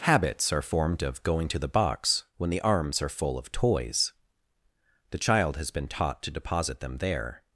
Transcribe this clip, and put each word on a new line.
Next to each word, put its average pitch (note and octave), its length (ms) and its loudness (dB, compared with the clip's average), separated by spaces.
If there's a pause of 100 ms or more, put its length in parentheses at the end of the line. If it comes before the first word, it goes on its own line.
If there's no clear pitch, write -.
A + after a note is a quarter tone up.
Habits G2 460 2
are D2 120 0
formed E2 400 0
of C2+ 180 -4
going E2 280 0
to E2 100 -2
the D2 80 -2
box - 560 0 (140)
when F2 120 0
the F2 120 0
arms E2 420 2
are C#2+ 60 -2
full C2+ 280 -2
of C2 140 -10
toys. C2 640 0 (1000)
The F#2+ 80 -6
child F2+ 380 2
has D#2 120 -6
been C#2 180 -4
taught - 360 -2
to - 80 -8
deposit - 480 -4
them C2 180 -8
there. C2 460 -4 (120)